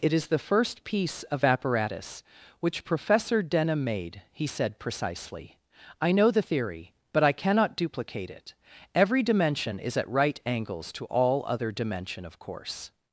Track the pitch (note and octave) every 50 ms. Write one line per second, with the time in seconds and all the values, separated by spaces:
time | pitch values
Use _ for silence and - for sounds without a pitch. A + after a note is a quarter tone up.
0 | - D#3+ D#3 E3 - - D#3+ D3 - - G3 G#3+ A#3+ - - - _ - - G3+
1 | F#3 D#3 - - - - D3 C3+ - C3+ B2+ - - C3+ B2 A2+ G#2+ G#2+ F#2 F2
2 | - - - - _ _ - - - - _ _ - E3+ - - - - E3+ D3
3 | - - G#3 A3+ - - A#3+ A3 F#3 D3 - D#3+ D#3 D#3+ D#3 D3+ C3+ A#2+ A2 G2
4 | F2 E2+ - G2+ - _ _ - D#3 C#3 - - B2+ G#2+ G#2+ _ - B2 - -
5 | A#2 F2+ F2+ - - - - E2 D#2+ - - _ _ _ _ - - - - _
6 | D#3 E3+ F#3 G3+ G#3 A#3 G#3 A3 - - E3 C#3 A#2+ G2+ E2+ E2 E2 - _ _
7 | _ _ - D#3 D3+ C#3+ C3+ - - F#3+ G3+ A3 G#3+ - - - F3 D#3 - -
8 | A2+ - - A2+ F#2 F2+ - - _ - - _ _ _ - - - _ _ E3+
9 | G3 F#3+ B3 C4 A#3+ A#3+ A3 G3+ E3+ D3+ D3 - - A#2 G2 F#2 - B2 - C3
10 | - - A#2 C3+ C#3+ D3+ C#3 - _ A#2+ B2 A2+ A2 G#2 F#2+ E2 D#2 - - -
11 | A#2 - - B2 B2+ B2 C3 C#3+ - - A#2+ A#2 B2 A2 G#2 B2 A#2 A2 G2+ F2+
12 | F#2 - - - F2+ E2 - _ - - F2+ - - - - - - - _ _
13 | _ _